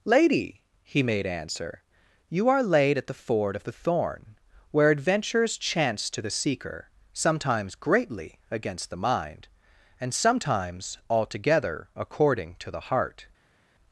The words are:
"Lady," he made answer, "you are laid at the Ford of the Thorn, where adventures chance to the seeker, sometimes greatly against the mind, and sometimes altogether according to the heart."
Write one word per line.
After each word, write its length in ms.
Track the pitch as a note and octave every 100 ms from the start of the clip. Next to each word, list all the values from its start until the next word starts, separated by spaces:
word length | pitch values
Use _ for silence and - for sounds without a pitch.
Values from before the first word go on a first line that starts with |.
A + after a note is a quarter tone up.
"Lady," 600 | - B3+ E4 F#3 F#2+ - _ _
he 220 | _ D3
made 240 | B2 G#2+ F#2+
answer, 560 | F2 D#2+ - E2+ - _ _ _ _ _
"you 220 | E3+ A#3+
are 140 | C4+
laid 340 | A3+ D#3 C#3 C#3
at 80 |
the 80 | -
Ford 420 | - - A2+ G2+
of 100 | G2
the 60 | -
Thorn, 640 | - - E3+ F#2 - - - _ - _
where 180 | D3 D3+
adventures 680 | D3 C#3 G3+ - A#3 A3+ -
chance 520 | - F3 C#3 G#2+ -
to 140 | -
the 80 | G#2
seeker, 580 | - D3+ B2+ - - - _ _
sometimes 640 | - E3+ D#3+ C3+ A2+ G2
greatly 640 | - C#3+ G#3+ A#3 G#2 E2 - _
against 400 | A2+ G#2+ F2+ -
the 80 | F2
mind, 500 | A2 A#2 D2+ - - _ _ _ _ _
and 120 | B2+
sometimes 880 | - A3+ B3+ - G#2+ F2+ F2+ - - _
altogether 800 | A2+ G#2+ G#2 A#2+ D#3+ G2+ D#2 -
according 600 | - G#2+ - D3 A#2+ E2
to 160 | F2+ -
the 180 | E2+ -
heart." 380 | B2+ E2 - - _ _ _ _ _ _